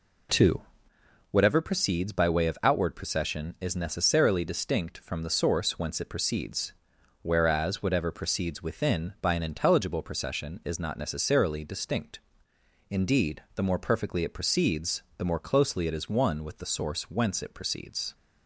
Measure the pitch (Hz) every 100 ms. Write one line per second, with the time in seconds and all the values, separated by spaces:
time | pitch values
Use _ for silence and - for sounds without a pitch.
0 | _ _ - - 98 - - _ _ _
1 | _ _ _ 101 101 151 - 190 - 85
2 | 98 98 87 85 82 - 127 147 87 -
3 | 92 80 76 78 78 - 92 87 85 -
4 | 87 156 131 92 82 87 - 127 82 -
5 | - 82 80 - 156 85 - - 80 -
6 | - 85 - 110 57 - - _ _ _
7 | _ _ 82 82 82 78 82 85 98 87
8 | 82 - 90 - 87 80 80 - 147 87
9 | 85 - 90 85 80 76 160 170 92 80
10 | - 80 69 - 76 85 - 85 80 -
11 | 76 71 - 139 90 76 76 95 - 120
12 | - - _ _ _ _ _ _ _ 98
13 | 92 135 78 73 - - 98 90 - 113
14 | 101 90 80 - - - 160 78 82 -
15 | _ - 90 82 - 139 143 92 82 78
16 | - 110 127 76 78 - - - 76 -
17 | - 92 113 90 - - - - - -
18 | - - _ _